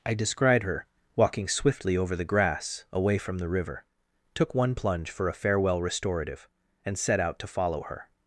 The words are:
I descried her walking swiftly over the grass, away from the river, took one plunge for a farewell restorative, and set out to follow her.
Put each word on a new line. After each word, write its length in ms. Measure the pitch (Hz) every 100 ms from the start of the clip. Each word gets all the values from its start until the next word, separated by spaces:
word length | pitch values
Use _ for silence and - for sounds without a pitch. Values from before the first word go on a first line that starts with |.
I 120 | -
descried 480 | 110 107 - 135 123
her 240 | 95 80 - _ _
walking 320 | - 110 - 95
swiftly 480 | - 143 - 95
over 200 | 92 90
the 100 | 87
grass, 600 | 85 101 92 76 - - -
away 260 | 92 98 101
from 200 | - 92
the 120 | 85
river, 360 | 92 78 67 _ _ _ _ _
took 220 | - 170
one 180 | 127 123
plunge 380 | 127 107 87 80
for 180 | - 92
a 60 |
farewell 480 | - 104 98 95 90
restorative, 680 | 87 - 101 87 73 67 - _ _ _ -
and 120 | 98
set 220 | - 101
out 200 | 85 -
to 80 | -
follow 340 | - 87 76
her. 240 | - - - _